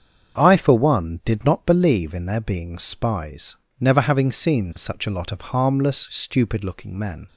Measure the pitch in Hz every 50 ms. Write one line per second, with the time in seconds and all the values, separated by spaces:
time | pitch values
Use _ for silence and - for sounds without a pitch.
0 | _ _ _ _ _ _ _ - 143 175 190 - - - 127 110 123 156 139 98
1 | 85 82 85 85 _ - 113 107 - 139 156 - _ - 175 180 180 170 123 95
2 | 82 76 80 87 87 92 104 117 107 - 101 87 85 87 82 85 - - - -
3 | - 117 110 90 78 76 73 76 - - - _ _ _ _ _ 123 131 131 143
4 | 131 151 143 135 135 135 - - - 170 156 120 98 87 82 - - - - -
5 | - 107 101 90 85 - 92 - - - - 127 131 135 135 139 139 143 135 -
6 | - - - - - - - 135 120 104 - 101 101 92 - - - 101 90 98
7 | 107 101 82 71 - - _